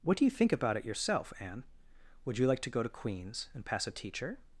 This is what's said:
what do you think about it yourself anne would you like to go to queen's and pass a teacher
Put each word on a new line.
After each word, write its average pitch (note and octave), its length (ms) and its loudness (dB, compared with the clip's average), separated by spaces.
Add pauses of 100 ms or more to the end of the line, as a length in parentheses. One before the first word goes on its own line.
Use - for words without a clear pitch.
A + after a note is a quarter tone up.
what F#3 140 4
do C#4+ 80 6
you B3+ 60 6
think A3+ 200 4
about A#2 260 2
it - 80 -4
yourself - 540 -2
anne G2 240 -8 (640)
would A#2+ 120 -2
you B2+ 100 4
like C3 140 2
to - 80 -6
go A#2 140 0
to A#2 60 -2
queen's F#2+ 640 -6
and A2+ 120 -10
pass - 220 -2
a A2 40 -6
teacher C3 480 -8 (200)